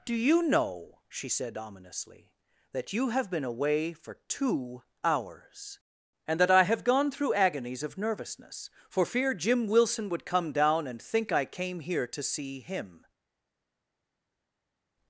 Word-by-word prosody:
"Do 235 - -3
you 290 +9 +5
know," 95 - 0
she - - -7
said - - -2
ominously, 95 -5 -11 0.4
"that - - -5
you 245 +6 0
have 255 -2 0
been 165 -5 -2
away 150 +6 0
for 160 - -14
two 125 - -2 0.2
hours; - - -3 0.5
and 160 +1 -1
that 180 0 +6
I 185 0 +9
have 220 +5 0
gone 275 +4 +3
through 285 +1 0
agonies 145 -9 +1
of 150 +5 -7
nervousness 220 +1 -6 0.2
for 185 -2 +2
fear 260 +7 +1
Jim 230 +6 +2
Wilson 230 0 +4
would 170 -1 -4
come 175 -4 0
down 150 +1 +3
and 120 -2 -8
think 225 - -2
I 140 - +3
came 180 +3 -6
here 155 -5 -2
to 145 +4 -7
see 135 -1 -3
him?" 105 - -8
180 Hz, 150 wpm, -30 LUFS, 140-230 Hz, 0.5 s, I